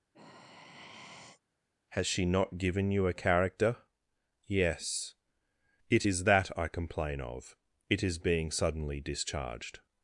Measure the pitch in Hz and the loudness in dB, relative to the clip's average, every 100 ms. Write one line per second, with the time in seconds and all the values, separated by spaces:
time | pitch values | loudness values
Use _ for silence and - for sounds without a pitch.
0 | _ - - - - - - - - - | _ -20 -20 -20 -20 -20 -20 -20 -20 -18
1 | - - - - _ _ _ _ _ - | -18 -18 -20 -20 _ _ _ _ _ -2
2 | 90 - 90 92 98 87 95 95 98 101 | 0 2 2 4 2 0 -2 0 2 2
3 | 92 - 101 87 92 - 110 120 _ _ | 2 0 2 4 2 2 0 0 _ _
4 | _ _ _ _ - 98 87 80 - - | _ _ _ _ -2 2 2 0 -6 -8
5 | - _ _ _ _ _ _ _ _ 113 | -8 _ _ _ _ _ _ _ _ 2
6 | 104 90 95 98 90 - 82 - 82 - | 4 2 6 4 4 -4 -4 -4 -6 -4
7 | 76 69 62 62 - - _ _ _ 101 | -4 -4 -6 -10 -12 -20 _ _ _ 0
8 | 98 85 92 82 80 - 87 78 73 71 | 0 0 0 0 0 -2 -2 -2 -4 -6
9 | 73 71 - 76 64 58 - - _ _ | -6 -6 -6 -6 -6 -10 -14 -16 _ _